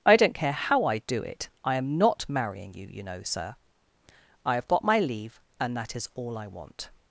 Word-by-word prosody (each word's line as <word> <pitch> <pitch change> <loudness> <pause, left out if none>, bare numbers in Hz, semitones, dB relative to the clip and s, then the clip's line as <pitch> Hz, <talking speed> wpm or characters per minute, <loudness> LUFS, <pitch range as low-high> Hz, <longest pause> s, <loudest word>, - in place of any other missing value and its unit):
I 210 - +11
don't 225 - +6
care 140 -3 -1
how 275 - +3
I 110 - +1
do - - -2
it. - - -8
I 130 0 +1
am 135 +4 -1
not 225 +3 +5
marrying 105 -8 -4
you, 95 +2 -13
you 100 - -12
know, 90 -1 -10
sir. - - -4 0.9
I 125 - +2
have 120 0 -3
got 175 - +3
my 220 +1 +5
leave, 115 - -4 0.2
and 120 -1 -2
that 115 +1 -6
is 110 -5 -5
all 120 -3 -7
I 105 - -10
want." 100 - -12
120 Hz, 220 wpm, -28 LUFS, 105-145 Hz, 0.9 s, I